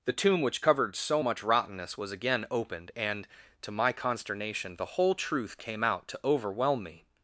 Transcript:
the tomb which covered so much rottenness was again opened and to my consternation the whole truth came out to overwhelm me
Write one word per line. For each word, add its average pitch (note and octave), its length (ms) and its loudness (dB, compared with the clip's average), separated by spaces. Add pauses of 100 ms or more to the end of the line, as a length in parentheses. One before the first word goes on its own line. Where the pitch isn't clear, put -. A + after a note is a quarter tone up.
the B2+ 80 0
tomb F#3+ 280 4
which C3 220 0
covered C3+ 340 4
so D3+ 260 0
much B2 240 0
rottenness G2+ 540 2
was G2+ 160 -4
again A2+ 380 0
opened F#2 440 -4
and G#2 320 -4 (360)
to - 80 -10
my A#2 220 2
consternation G#2+ 840 -4
the - 160 -6
whole F#3 220 4
truth C3+ 420 -4
came A2 260 -6
out G#2+ 260 0
to - 140 -10
overwhelm B2 640 0
me E2 220 -14 (180)